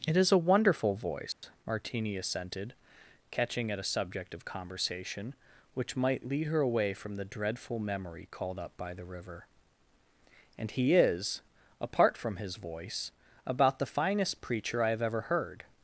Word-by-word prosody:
"It 160 +2 +3
is 185 +1 +7
a 195 - +10
wonderful 185 - +5
voice," 100 - -6 0.2
Martini 110 -1 -2
assented, 95 +4 -4 0.6
catching 120 -1 0
at 100 -2 -2
a 95 - -1
subject - - -3
of - - -12
conversation 95 +5 -4 0.4
which 125 - -3
might 130 -1 +1
lead 145 +4 -1
her 155 +1 +2
away 115 -8 +2
from 105 0 -9
the 100 - -5
dreadful 110 +3 -4
memory 100 -4 -5
called 95 0 -5
up 85 -2 -8
by 90 0 -7
the 90 - -11
river, 90 -1 -12 1.1
"and 110 -1 -5
he 130 +6 +4
is, 100 - +4 0.4
apart - - +5
from 110 -5 -4
his 95 -3 -6
voice, 85 -2 -6 0.3
about 130 +1 +4
the 140 - 0
finest 190 +8 +1
preacher 120 0 -1
I 110 0 +4
have 115 +1 -2
ever 115 -1 0
heard. - - -2
110 Hz, 160 wpm, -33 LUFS, 95-130 Hz, 1.1 s, a